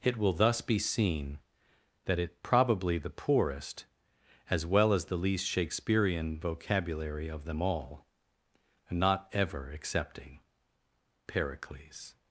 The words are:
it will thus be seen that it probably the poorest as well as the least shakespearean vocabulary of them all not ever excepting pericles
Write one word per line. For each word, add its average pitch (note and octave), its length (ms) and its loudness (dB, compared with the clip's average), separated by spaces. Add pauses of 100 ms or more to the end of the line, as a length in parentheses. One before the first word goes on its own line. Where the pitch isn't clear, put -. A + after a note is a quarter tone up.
it B2 140 2
will G2+ 160 4
thus A2 280 4
be G#2+ 180 0
seen D2+ 600 -2 (640)
that F2+ 140 0
it F2 240 -4
probably G2+ 540 4
the D2 120 -4
poorest D2+ 760 -2 (640)
as E2 160 0
well G#2 280 6
as F2 120 2
the F2+ 120 -2
least F#2+ 280 0
shakespearean F2 920 0
vocabulary D#2+ 880 -4
of D#2 180 -8
them D#2 160 -2
all D#2 440 -2 (840)
not F#2 420 2
ever D#2+ 400 -2
excepting - 680 -6 (880)
pericles D2 880 -6 (160)